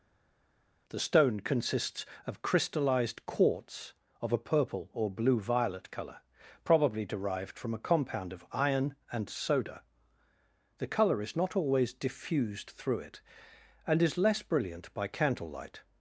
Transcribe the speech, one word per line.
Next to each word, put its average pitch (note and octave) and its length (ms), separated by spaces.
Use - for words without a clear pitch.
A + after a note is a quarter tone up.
The G2+ 120
stone C3 400
consists - 640
of - 160
crystallized C3+ 840
quartz - 680
of A2 100
a A2+ 80
purple A#2+ 540
or A2 180
blue A2+ 300
violet A2 500
color, C#2+ 300
probably C3 420
derived F#2+ 540
from A2+ 160
a A2 40
compound A2+ 540
of F2+ 200
iron C3+ 420
and A2 180
soda. - 540
The A#2+ 80
color F3 340
is G#2 140
not F3 220
always C3+ 360
diffused B2 760
through A2+ 300
it, - 200
and D#3+ 160
is D#3+ 160
less G#3 260
brilliant F2+ 520
by G2+ 140
candlelight. F2 720